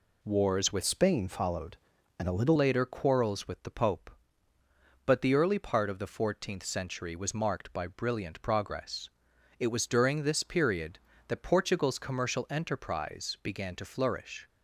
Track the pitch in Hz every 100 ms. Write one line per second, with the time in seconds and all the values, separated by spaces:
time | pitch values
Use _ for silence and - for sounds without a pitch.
0 | _ _ 107 101 98 95 - 98 - -
1 | 185 151 92 - 92 85 78 - _ _
2 | _ - 92 92 127 156 139 127 127 -
3 | 143 131 113 101 - 90 - - 113 87
4 | - - _ _ _ _ _ _ _ _
5 | - 127 131 139 175 202 - 113 104 98
6 | 101 - 110 101 - 95 - 101 90 -
7 | 87 82 98 107 107 90 - 95 90 -
8 | 120 117 85 - - 107 101 76 - -
9 | - _ _ _ _ _ 120 113 - 123
10 | 127 151 143 151 - 180 139 90 80 -
11 | _ - - 117 - 180 - 180 139 -
12 | - 127 123 - - 143 165 139 - 82
13 | 76 90 - - 110 101 95 87 98 -
14 | 131 95 - - - _